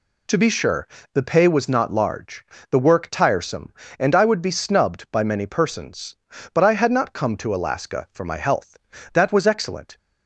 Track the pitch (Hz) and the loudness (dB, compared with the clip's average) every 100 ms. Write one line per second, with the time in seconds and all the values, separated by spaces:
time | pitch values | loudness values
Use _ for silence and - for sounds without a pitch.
0 | _ _ - 196 220 - 120 76 - - | _ _ -4 2 2 2 -2 -2 -8 -20
1 | - 143 127 165 175 151 127 123 110 104 | -4 -4 2 4 6 4 0 -2 0 0
2 | 98 - - - _ - - 135 139 165 | -2 -4 -14 -20 _ -20 -2 2 4 4
3 | - - 160 95 - 87 - - - - | 2 0 2 2 -4 -12 -14 -20 -20 -4
4 | 135 175 220 202 - 175 - 196 107 87 | 2 4 4 2 -2 -6 0 2 0 -4
5 | - 113 107 104 101 - 156 - 67 - | -6 -2 -2 -2 -4 -2 -2 -4 -14 -16
6 | - - _ - - 165 190 214 233 247 | -18 -18 _ -20 -4 2 4 4 2 0
7 | - - 131 104 117 95 82 - - - | -2 -4 -4 -2 -4 -4 -4 -6 -8 -10
8 | - - 87 80 135 135 _ _ _ - | -10 -12 -8 -4 -2 -2 _ _ _ -20
9 | - 170 190 202 196 208 - 82 71 - | -4 0 2 2 0 -2 -8 -10 -16 -20
10 | _ _ | _ _